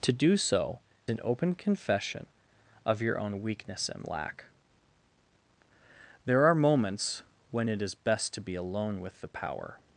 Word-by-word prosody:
To - - +4
do 150 +9 +6
so 200 - +2 0.3
an 115 0 -1
open 145 +10 +1
confession 195 - -1 0.6
of 110 0 +2
your 115 0 +1
own 100 -1 -4
weakness 105 -2 -4
and - - -13
lack. - - -6 1.8
There 130 +3 +6
are 165 - +9
moments 145 - +3 0.3
when 115 -1 0
it 110 -2 -1
is 100 -2 -3
best 110 0 0
to 105 - -6
be 95 -2 -7
alone 100 +3 -3
with 95 +1 -11
the - - -11
Power. - - -8
110 Hz, 150 wpm, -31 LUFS, 100-135 Hz, 1.8 s, are